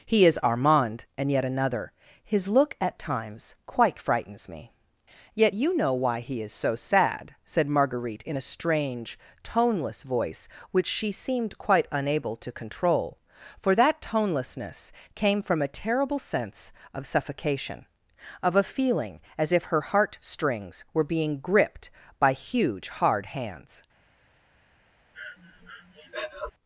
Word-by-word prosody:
He 215 -5 +6
is 165 - +7
Armand 125 -2 +3
and 140 +1 -1
yet 135 -2 +2
another; 130 -3 -2 0.3
his 205 -3 0
look 265 +8 +4
at 185 - -1
times 115 -6 -4
quite - - +3
frightens - - -2
me." - - -15 0.6
"Yet 220 -2 +4
you 290 - 0
know 295 - +2
why 125 -2 0
he 120 -1 -6
is 105 -1 -4
so 115 - +1
sad," 195 +10 +3
said 160 -4 +2
Marguerite 125 -6 0
in 155 -4 -5
a 135 -2 +1
strange, 140 -8 -1 0.3
toneless 230 -8 0
voice 125 -11 -1 0.2
which 185 -1 +2
she 215 +3 +2
seemed 230 +1 +1
quite 195 -2 +3
unable 145 -5 -2
to 125 - -9
control, 145 +11 -1 0.4
for 195 -2 +3
that 295 +8 +4
tonelessness 185 - -1 0.2
came 205 -1 +2
from 175 -6 0
a 140 - -4
terrible 275 +6 0
sense - - -1 0.2
of - - -6
suffocation, 140 -4 -1 0.6
of 180 0 +2
a 200 - +7
feeling 255 +4 -2 0.2
as 155 +2 +2
if 175 -1 +3
her 155 -3 +1
heart 205 +6 +1
strings 115 - 0
were 155 -1 +2
being 155 -2 -2
gripped 190 +8 +2 0.3
by 135 -2 +6
huge, 135 - -2
hard - - +1
hands. - - -7
155 Hz, 135 wpm, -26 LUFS, 130-205 Hz, 0.6 s, is